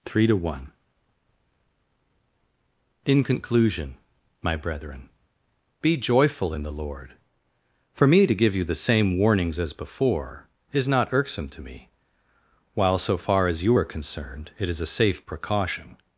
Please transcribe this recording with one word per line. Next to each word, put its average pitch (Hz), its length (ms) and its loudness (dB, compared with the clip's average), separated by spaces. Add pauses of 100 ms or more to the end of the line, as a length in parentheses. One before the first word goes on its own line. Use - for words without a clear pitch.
Three 110 220 2
to 110 80 4
one 76 360 -6 (2250)
In 139 180 4
conclusion, 113 720 0 (460)
my 82 140 0
brethren, 76 540 -8 (720)
be 165 140 2
joyful 123 580 0
in 76 100 -6
the 76 80 -8
Lord. 71 420 -10 (800)
For 139 140 4
me 180 200 6
to 120 80 2
give 101 200 2
you 92 80 0
the 82 120 -2
same 104 420 2
warnings 92 400 2
as 82 160 -4
before 78 760 -4 (260)
is 135 140 0
not 131 260 0
irksome 131 360 -2
to - 120 -14
me, 64 300 -18 (840)
while 92 240 2
so 95 180 0
far 95 320 0
as 82 160 -2
you 117 140 4
are 90 100 2
concerned 76 720 -10
it 92 120 -4
is 82 120 -6
a 80 60 -4
safe - 400 0
precaution. 85 720 -6 (180)